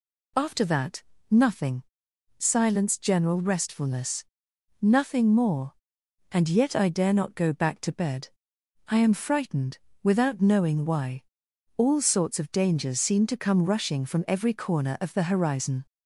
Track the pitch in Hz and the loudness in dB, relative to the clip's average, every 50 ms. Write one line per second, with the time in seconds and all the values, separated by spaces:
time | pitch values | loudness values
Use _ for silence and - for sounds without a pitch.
0 | _ _ _ _ _ _ _ 262 285 311 - - 226 165 165 139 131 - - - | _ _ _ _ _ _ _ -2 -2 -2 -2 -4 0 0 0 0 -2 -4 -8 -14
1 | _ - - - _ _ 214 226 262 240 185 - 156 135 127 127 - _ _ _ | _ -20 -20 -20 _ _ 4 4 4 2 0 -2 -4 -4 -4 -6 -10 _ _ _
2 | _ _ _ _ _ _ _ _ - - - 240 226 226 208 202 196 202 - - | _ _ _ _ _ _ _ _ -4 -2 0 2 2 2 2 0 0 -2 -4 -4
3 | - - 190 175 165 165 175 180 180 196 190 170 - - - - 143 135 131 127 | 0 0 2 2 2 0 0 0 0 -2 -2 -2 -4 -8 -6 -6 -4 -4 -4 -4
4 | 127 - - - - _ _ _ _ _ _ _ _ _ _ _ 208 208 233 269 | -6 -6 -8 -10 -12 _ _ _ _ _ _ _ _ _ _ _ 2 4 4 4
5 | 277 - - 254 233 214 214 233 247 214 165 135 131 139 _ _ _ _ _ _ | 2 0 -2 0 2 4 4 4 2 0 -2 -2 -6 -8 _ _ _ _ _ _
6 | _ _ _ _ _ _ - 180 170 156 165 214 269 285 - 220 202 185 165 - | _ _ _ _ _ _ 0 0 0 2 2 2 2 2 0 0 0 0 0 0
7 | 185 190 202 202 190 - - - 175 160 151 _ 170 156 156 _ - 170 151 - | 0 2 2 0 0 -2 -4 -2 -2 -2 0 _ -2 -2 -2 _ -8 -8 -4 -4
8 | 180 147 131 135 143 - _ _ _ _ _ _ _ _ _ _ _ - 220 226 | -4 -4 -4 -6 -10 -14 _ _ _ _ _ _ _ _ _ _ _ 0 2 4
9 | 226 220 208 - - - 294 294 262 - - 139 131 131 - _ _ - - _ | 4 4 2 2 0 -2 -2 -2 -2 -4 -4 -4 -4 -4 -8 _ _ -20 -20 _
10 | - 196 202 220 247 269 254 190 196 196 208 202 180 160 151 151 147 160 165 151 | 0 2 2 4 2 0 2 2 2 4 4 4 2 2 0 0 0 -2 -2 -2
11 | 135 127 127 131 _ _ _ _ _ _ _ _ _ _ _ - 233 269 294 294 | -2 -4 -6 -10 _ _ _ _ _ _ _ _ _ _ _ 0 2 2 2 2
12 | - - - 196 165 - - - 156 - - 190 190 185 170 143 - 131 127 131 | 0 0 0 0 0 -2 -4 -6 -8 -4 -2 0 2 2 0 0 -2 -4 -4 -4
13 | - - 202 202 220 214 254 233 - 202 196 185 170 170 208 220 - - 151 139 | -2 0 2 2 2 0 -2 -4 0 2 2 2 2 2 0 -2 -2 -4 -4 -4
14 | 135 135 - 165 - - 190 190 214 240 220 - - - 175 151 135 135 135 - | -4 -2 -2 -4 -2 -2 -4 -2 0 -4 -4 -4 -4 -2 -2 0 0 -2 -4 -4
15 | 190 165 - 202 170 170 202 185 175 151 139 131 - 143 135 131 135 _ _ _ | -6 -4 -4 -4 -2 0 0 0 0 0 -2 -2 -2 -4 -4 -4 -6 _ _ _
16 | _ | _